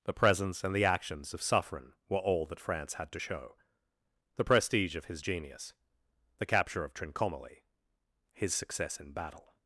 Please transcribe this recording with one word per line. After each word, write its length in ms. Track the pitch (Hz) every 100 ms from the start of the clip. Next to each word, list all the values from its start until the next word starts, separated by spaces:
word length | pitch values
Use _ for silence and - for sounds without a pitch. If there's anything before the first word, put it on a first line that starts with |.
The 80 | -
presence 500 | - 110 95 98 90
and 100 | 95
the 120 | 98
actions 460 | 98 90 - 78 71
of 60 | -
Suffren 500 | - 107 - 71 64 _ _
were 80 | 98
all 300 | 95 87 78
that 120 | 85
France 360 | - 82 73
had 160 | - 78
to 80 | 80
show, 380 | - 80 62 - _ _ _ _ _ _ _ -
the 80 |
prestige 500 | 113 123 - 113 92
of 100 | 82
his 160 | - 80
genius, 540 | 85 87 73 62 - _ _ _ _ _ _ _
the 80 |
capture 400 | - 104 - 92
of 80 | 76
Trincomalee, 720 | - 80 - 104 73 - - _ _ _ _ _ _ _
his 220 | - 95
success 460 | - - - 78 -
in 140 | 71
battle. 420 | 73 80 - - _